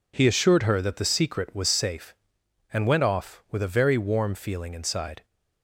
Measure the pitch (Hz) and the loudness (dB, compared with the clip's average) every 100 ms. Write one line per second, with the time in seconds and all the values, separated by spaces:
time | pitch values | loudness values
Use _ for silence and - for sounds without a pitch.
0 | _ - 127 - - 180 110 98 98 - | _ 2 4 4 4 4 4 2 0 -4
1 | 101 - 160 - 92 101 92 - 101 82 | -2 0 -2 -2 -6 -4 -2 0 -2 -6
2 | - _ _ _ _ _ _ 113 107 156 | -14 _ _ _ _ _ _ -2 2 2
3 | 123 95 - - _ 104 98 101 139 131 | 2 0 -6 -20 _ -4 -2 2 2 2
4 | 101 110 107 95 - 92 85 85 82 92 | 0 0 -2 -4 -6 -6 -8 -8 -6 -6
5 | 78 78 _ _ _ _ | -6 -12 _ _ _ _